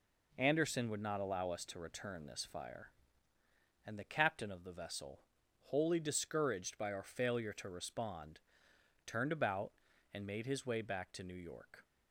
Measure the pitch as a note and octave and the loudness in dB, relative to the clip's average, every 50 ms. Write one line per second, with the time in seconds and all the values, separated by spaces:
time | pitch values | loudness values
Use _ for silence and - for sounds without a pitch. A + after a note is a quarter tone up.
0 | _ _ _ _ _ _ - - B2+ C#3 D#3 D#3+ D#3 - - B2+ A#2+ A2+ G#2+ G2+ | _ _ _ _ _ _ -2 6 6 6 8 8 4 4 4 0 2 2 0 0
1 | G#2 G#2+ G2+ G2+ G2+ F#2+ F#2+ F2+ F#2 F2+ F2 - - - - F#2 E2+ E2 - - | 0 0 2 2 2 2 2 2 2 0 0 -2 -4 -10 -8 -8 -8 -8 -8 -8
2 | - G#2 F#2+ E2+ D2+ C2+ A#1+ - - - - E2+ C2+ A#1+ - - A2 - _ _ | -6 -6 -6 -6 -8 -8 -8 -8 -8 -6 -6 -8 -6 -6 -10 -12 -14 -16 _ _
3 | - _ _ _ _ _ _ _ _ _ _ _ _ _ _ _ _ A2 A2 G2+ | -20 _ _ _ _ _ _ _ _ _ _ _ _ _ _ _ _ -10 -8 -8
4 | G2 _ - D#3 D#3 D#3 - - A2+ G#2 F#2+ F2 F2 F#2+ F2 F2+ E2+ D#2+ - - | -8 _ 4 6 6 6 6 2 -6 -6 -6 -8 -8 -10 -8 -8 -6 -6 -6 -6
5 | - C#2 C2+ - _ _ _ _ _ _ _ _ _ - - C#3+ D#3+ E3 F3 E3+ | -6 -8 -12 -14 _ _ _ _ _ _ _ _ _ 0 2 4 4 4 4 2
6 | D#3 D3+ C#3 - - - - D#3 D3+ C3+ G#2+ F#2 F#2+ - - - G#2+ G2+ G2+ G2 | 2 2 0 0 0 2 2 4 4 4 2 0 -2 -6 -4 -2 -2 -2 -2 -4
7 | G2 - - - B2+ B2 A#2+ A#2+ A2+ G#2 G2 - - G2+ F2+ F2 - - - B2+ | -6 -6 0 2 4 4 4 2 0 -2 -4 -6 -8 -6 -6 -6 -6 -4 -2 -2
8 | A#2 G#2+ F#2 D#2+ D2+ D#2 D#2+ - _ _ _ - - - - _ _ _ _ _ | -2 -2 -2 -6 -8 -10 -12 -16 _ _ _ -20 -20 -20 -20 _ _ _ _ _
9 | _ - - A2+ B2+ D3 E3 D3+ C3 G#2 F#2+ F#2+ A2 - _ _ _ _ _ - | _ -4 0 0 2 2 2 4 4 4 4 2 -2 -4 _ _ _ _ _ -20
10 | _ _ - G2+ G2+ G2 G2+ A2 A2+ C3 C#3 C3 - B2 A#2 A2+ G#2+ G#2+ G2 F#2 | _ _ -8 -6 -4 -2 -2 -2 0 0 -2 -2 0 0 0 0 0 0 -2 -2
11 | F#2 _ - - F#2+ F2+ F2+ F2+ F2 E2 C2 A1+ - _ - - - _ _ _ | -2 _ -8 -8 -8 -8 -8 -8 -8 -8 -10 -12 -14 _ -20 -20 -20 _ _ _
12 | _ _ | _ _